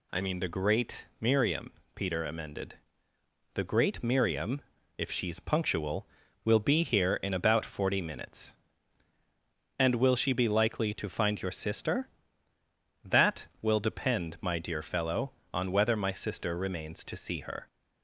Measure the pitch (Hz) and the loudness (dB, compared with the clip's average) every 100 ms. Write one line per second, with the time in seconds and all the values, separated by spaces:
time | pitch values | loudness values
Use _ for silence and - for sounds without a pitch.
0 | _ 92 98 92 92 92 98 110 120 - | _ -4 -2 -2 -2 0 2 2 0 -8
1 | - _ 113 139 110 78 - - _ - | -16 _ 0 2 2 -2 -6 -16 _ -6
2 | 95 82 78 82 78 67 69 - _ _ | -2 -2 -2 -4 -8 -8 -10 -12 _ _
3 | _ _ _ _ _ - 92 110 160 - | _ _ _ _ _ -6 0 2 0 0
4 | 117 131 104 69 87 139 _ _ _ - | 0 2 2 0 -2 -6 _ _ _ -8
5 | 80 - 90 82 - 156 160 87 76 85 | -6 -4 -6 -6 -2 0 0 -2 -2 -4
6 | - _ _ _ 113 113 123 156 165 104 | -6 _ _ _ 4 4 4 2 2 2
7 | 90 101 98 95 110 110 - - 95 98 | 2 0 -2 2 4 2 0 -2 0 0
8 | 85 67 - - - _ _ _ _ _ | -4 -8 -10 -12 -14 _ _ _ _ _
9 | _ _ _ _ _ _ _ - 131 120 | _ _ _ _ _ _ _ 0 2 6
10 | 131 127 - 123 117 107 110 - 107 104 | 4 4 0 2 4 4 2 2 -2 -2
11 | 98 - 104 104 92 - 104 104 - 208 | -6 0 0 0 -4 -2 -4 -2 0 -2
12 | 262 _ _ _ _ _ _ _ _ _ | -2 _ _ _ _ _ _ _ _ _
13 | 92 123 180 - - _ 110 107 107 - | 2 4 4 0 -14 _ 2 2 2 0
14 | 135 113 85 - 92 85 82 78 - 87 | 0 0 -2 -4 -2 -2 -2 -6 -2 -2
15 | 82 90 135 _ _ 87 92 95 110 110 | 0 -2 -4 _ _ -4 2 2 4 2
16 | 98 95 110 - 90 85 95 87 80 80 | 0 -2 -6 -4 -4 -2 -2 -4 -6 -10
17 | - 87 - 82 - - - _ _ _ | -8 -8 -6 -6 -6 -10 -12 _ _ _